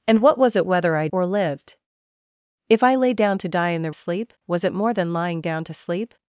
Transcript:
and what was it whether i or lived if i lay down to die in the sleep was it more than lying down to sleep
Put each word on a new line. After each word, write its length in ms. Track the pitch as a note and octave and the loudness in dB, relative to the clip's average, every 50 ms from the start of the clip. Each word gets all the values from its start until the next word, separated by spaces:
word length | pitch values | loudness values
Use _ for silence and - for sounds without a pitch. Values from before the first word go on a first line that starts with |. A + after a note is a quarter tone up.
| _ | _
and 140 | - A3+ A3 | 4 4 6
what 160 | A3+ D4 D#4 | 6 4 6
was 180 | - C4 A#3+ - | 6 2 4 4
it 100 | F#3+ E3 | 2 2
whether 320 | F3+ F#3 F3+ F3 E3+ D#3+ | 2 0 2 2 2 0
i 100 | D3+ D#3 D#3 | 2 0 0
or 160 | F#3+ F#3 F3+ | 0 -2 -2
lived 500 | F3+ G3 G#3 F#3+ D#3 C#3 C#3 _ - - _ _ _ _ _ _ _ _ _ _ _ _ _ _ _ _ _ _ _ | 0 0 -2 -2 -2 -4 -6 _ -20 -20 _ _ _ _ _ _ _ _ _ _ _ _ _ _ _ _ _ _ _
if 140 | A3+ A3+ | 2 4
i 120 | B3+ B3+ C4 | 4 2 2
lay 180 | C4 B3+ B3+ | 2 2 0
down 260 | B3 G3+ G#3+ G3+ G3 G3 | 2 2 0 0 0 -2
to 100 | - F3 | -4 -4
die 220 | D#3 F3 E3+ F3 | -2 -2 -2 0
in 120 | E3+ E3 | -2 -2
the 100 | E3 D#3+ | -4 -6
sleep 420 | D3+ - - - E3+ G3 A#3 _ _ _ _ | -6 -8 -6 -6 -6 -6 -6 _ _ _ _
was 180 | - F3 F3 F#3 | -4 -4 -2 -2
it 80 | F#3 - | -2 -2
more 200 | F#3 G#3 A#3 A#3 | 0 -2 -2 0
than 200 | G#3 F3 E3+ E3+ | -2 -2 -2 -2
lying 280 | E3 E3+ F3 E3+ E3 | -2 -2 -2 -4 -4
down 220 | D#3 E3+ D#3+ D#3+ E3 | -4 -4 -6 -6 -6
to 80 | - D#3+ | -8 -10
sleep 420 | - - - F3 F#3+ A3+ - _ _ _ _ _ | -10 -6 -6 -4 -6 -6 -8 _ _ _ _ _